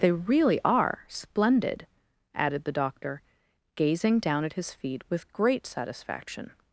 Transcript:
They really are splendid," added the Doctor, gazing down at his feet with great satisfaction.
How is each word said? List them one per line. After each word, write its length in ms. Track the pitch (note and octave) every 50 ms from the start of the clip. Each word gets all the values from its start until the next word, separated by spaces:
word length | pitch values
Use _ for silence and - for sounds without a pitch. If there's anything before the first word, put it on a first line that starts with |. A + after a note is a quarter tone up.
They 100 | - F3+
really 480 | F3 E3+ F3 G3 C4 D#4 E4 B3 E3 - -
are 400 | - A3+ B3+ E3+ - - - -
splendid," 760 | - - - - _ _ G#3+ G#3 A#3 C4 B3 - - - - - _ _ _ _ _ _ _ _ _ -
added 300 | - D3 D3 C#3+ C#3+ D3
the 80 | D3+
Doctor, 500 | C#3 D3 C#3 C3+ - _ - C#3 C#3 C#3 _ _ _ _ _ _ _ _ _ _ _
gazing 420 | - D#3 D3+ D#3+ E3+ - A3 A3+
down 260 | A#3 - E3 D3 D3 D#3
at 100 | D#3 -
his 200 | F#3 F3 - -
feet 300 | _ - C3+ C3 B2+ - _
with 200 | F3 E3 - _ -
great 340 | - G#3 B3 C4+ - -
satisfaction. 840 | - - - A#2+ - B2 - - - - - - - - - - - - _ _ _